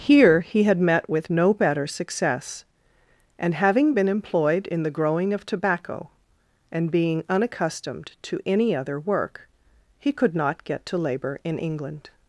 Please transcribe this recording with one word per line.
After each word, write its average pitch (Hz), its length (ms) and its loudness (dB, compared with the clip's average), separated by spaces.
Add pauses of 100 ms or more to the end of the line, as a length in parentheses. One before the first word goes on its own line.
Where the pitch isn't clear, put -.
Here 220 380 8
he 208 220 0
had 202 160 4
met 170 280 2
with 156 220 -2
no 175 240 4
better 151 320 0
success; - 800 -6 (720)
and 175 160 -2
having 202 400 2
been 196 160 2
employed 190 580 0
in 165 160 -4
the 156 80 -2
growing 160 440 -2
of 202 100 -8
tobacco, 180 680 -4 (600)
and 165 180 -2
being 165 380 0
unaccustomed 170 840 -4 (100)
to - 240 -6
any 208 280 0
other 139 240 -4
work, 156 520 -4 (500)
he 285 140 -2
could 190 200 0
not 156 300 -2
get - 220 -6
to - 100 -6
labour 139 480 -4
in 165 140 -4
England. 151 540 -8 (160)